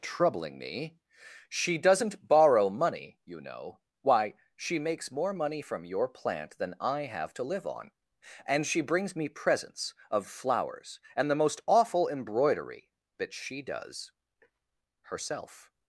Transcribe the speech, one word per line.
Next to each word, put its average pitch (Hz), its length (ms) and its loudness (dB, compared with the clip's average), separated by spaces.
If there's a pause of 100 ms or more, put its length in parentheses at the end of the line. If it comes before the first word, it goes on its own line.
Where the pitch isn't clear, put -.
"Troubling 90 560 -2
me! 85 420 -10 (480)
She - 300 -2
doesn't 190 500 2
borrow 131 440 8
money, 101 520 -4
you 85 160 -14
know. 67 420 -12 (200)
Why, 110 320 4 (220)
she - 240 -4
makes 156 320 -6
more 156 200 -2
money 156 300 -4
from 95 240 -8
your 95 240 0
plant 78 500 -6
than 90 220 -4
I 139 220 -2
have 98 320 -6
to 123 100 -6
live 170 220 -6
on! 58 260 -8 (540)
And 147 200 0
she - 140 0
brings 180 340 -2
me 156 140 -4
presents - 680 -2 (160)
of 104 160 0
flowers - 760 -4 (160)
and 143 120 0
the 143 100 2
most 151 280 2
awful 175 400 4
embroidery, 107 840 -2 (260)
that - 160 -6
she - 280 -10
does - 520 -10 (880)
herself." - 680 -10 (180)